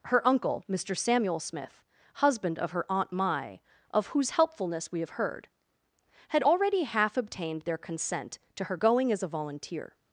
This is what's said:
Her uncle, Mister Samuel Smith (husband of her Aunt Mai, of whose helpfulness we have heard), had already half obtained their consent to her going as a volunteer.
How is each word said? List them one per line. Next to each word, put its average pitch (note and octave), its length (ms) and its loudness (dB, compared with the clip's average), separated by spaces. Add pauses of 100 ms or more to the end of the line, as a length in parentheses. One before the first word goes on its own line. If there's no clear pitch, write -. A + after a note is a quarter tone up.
Her - 220 2
uncle, B3 400 2
Mister F#3 280 -2
Samuel G#3+ 440 2
Smith - 440 -10 (320)
(husband G#3 440 2
of F3 120 -2
her F3+ 180 -2
Aunt F#3+ 220 0
Mai, D3+ 500 -2 (300)
of G#3 160 2
whose C#4 240 0
helpfulness F3+ 600 0
we E3+ 80 -4
have E3 120 -4
heard), - 360 -4 (840)
had D4+ 140 2
already F#4 440 4
half G#3+ 320 0
obtained E3 460 -4
their E3 140 -2
consent - 640 -6 (160)
to F#3+ 100 -4
her F#3 140 -2
going A#3+ 380 4
as G3 100 0
a F#3 60 -2
volunteer. D3+ 680 -6 (180)